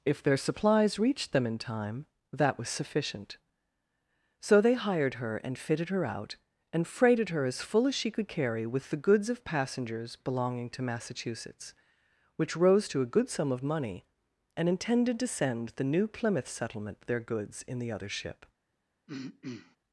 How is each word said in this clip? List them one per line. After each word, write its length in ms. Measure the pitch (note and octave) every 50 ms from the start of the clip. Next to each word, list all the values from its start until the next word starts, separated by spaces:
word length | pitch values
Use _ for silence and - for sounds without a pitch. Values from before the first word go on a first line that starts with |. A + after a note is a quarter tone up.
| _
If 200 | D3+ C#3+ - -
their 140 | D3 C#3
supplies 600 | C3+ - - C#3 - - G#3+ G#3+ G#3+ G#3+ G#3 -
reached 340 | G3+ G#3+ B3+ C#4+ - - -
them 140 | - C#3 B2
in 140 | A#2 A2+ A2
time, 480 | - B2 A2+ A2 G#2+ G#2 A2 B2+ D3+ _ _ _ _ _ -
that 240 | C3+ D3+ C3+ -
was 120 | - A#2+ -
sufficient. 680 | - - D3 - - D3+ C#3 - - G#2 G2 - - _ _ _ _ _ _ _ _ _ _ _ _ _ _ _ _ _ _ _ _ _
So 200 | - - G#3+ G#3
they 140 | G#3 A#3 B3+
hired 420 | A#3+ G#3 G#3+ F#3 D#3+ C#3+ C3 A#2+
her 220 | A#2 B2 A2+ G#2+
and 220 | - - C3 C3 -
fitted 300 | - - D#3+ D3+ E3+ E3+
her 140 | G3 F#3+ D#3+
out, 340 | A#2 G#2+ G2+ G#2+ - - _ _ _ _ _ _ _ -
and 140 | E3 E3
freighted 420 | - - - B3 A#3+ B3 A3+ A3 F3
her 160 | E3 D#3 C3+
as 160 | B2+ B2+ -
full 260 | - - - G#3+ B3
as 60 | C#4 C4
she 160 | - - A3+
could 180 | - - G#3+
carry 380 | - - E3+ C#3 A#2+ A2+ A2+ A2
with 240 | A2+ A#2+ C3+ - -
the 80 | -
goods 320 | D3 - F#3+ G3+ A3 G3+ A3+
of 160 | B3 - _
passengers 720 | - D#3+ D3 C3+ C3 - - B2+ A2+ A2+ A2+ A#2 A#2+ -
belonging 560 | _ _ C#3 B2+ B2+ B2 B2 B2 A#2+ A#2+ A#2+
to 100 | - -
Massachusetts, 920 | C3 B2 A#2 A#2+ - - B2 - - B2 A2+ - - - - _ - - - _ _ _ _ _ _ _ _ _ _ _ _
which 200 | - D#3+ - -
rose 320 | D#3+ F3 F#3 F#3+ G#3 G3+
to 140 | - - C#3 C3
a 80 | A#2+
good 180 | - G#3 B3 -
sum 220 | - - D#3 C#3
of 100 | B2+ B2
money, 420 | C3 C#3+ D#3 E3 C3+ A2 F2+ - _ _ _ _ _ _ _ _ _ _ _
and 100 | E3+ E3
intended 520 | F3 F#3 F3+ - - A#3+ A#3+ B3 B3 B3 A#3
to 80 | B3+
send 420 | A#3+ - - D3+ C3 A#2+ A#2 A#2 A2
the 140 | - - C3+
New 240 | C3+ D3 F3 G#3+
Plymouth 400 | G#3+ - - - A3 G3+ C#3+ -
settlement 540 | - - - B2 A2+ - A2 G#2 G#2 G2 _
their 180 | - - A#2+ A#2+
goods 420 | A2+ - A#2 A2 G#2 G2+ G#2+ - -
in 140 | - B2+
the 140 | B2 A#2+ A#2
other 180 | A2 F#2+ F#2+ G2+
ship. 380 | - - - - - _ - _ _ _ _ _ _ _ _ _ _ _ _ - C#3+ C3+ B2+ C3 - _ - C3 A#2+ G2+ F2+ _ _ _ _ _